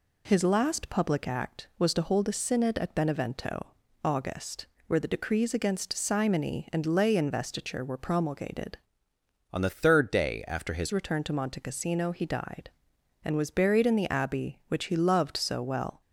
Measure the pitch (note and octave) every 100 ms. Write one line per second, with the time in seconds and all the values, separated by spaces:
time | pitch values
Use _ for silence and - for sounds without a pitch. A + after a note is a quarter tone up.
0 | _ _ - F#3+ F3+ G3+ C#4 - - -
1 | E3 D3 - B2+ - - - _ E3+ E3+
2 | E3 G3 G#3 - - B3 A#3 A3+ F3 -
3 | D#3 D3 A#2+ B2+ - - - _ _ _
4 | D#3 C#3 C3+ - - - - _ _ D#3+
5 | D#3+ - - G#3+ A#3 A#3 G#3 F#3+ - -
6 | - G#3 G#3+ F3 C#3 C3+ - D#3+ D#3 E3+
7 | A3 G#3 D3 A#2+ B2+ - - - C3 C3
8 | - F3 D#3 C#3 - - - - _ _
9 | _ _ _ _ _ F#2 F#2+ - D#3+ D#3+
10 | A#2+ G2 D2 A1 - D#2+ - E2 E2+ G3
11 | - D#3 D3+ D3 C3 - - - - E3+
12 | F3 F3 D#3+ B2 - - - _ _ _
13 | _ _ - D3+ D3+ - F#3+ G#3+ A#3 A3
14 | F#3 C3+ C3+ C3+ C3 - _ D#3 - E3
15 | F3 F#3 C#3+ - - B2 B2 C3 B2+ -
16 | _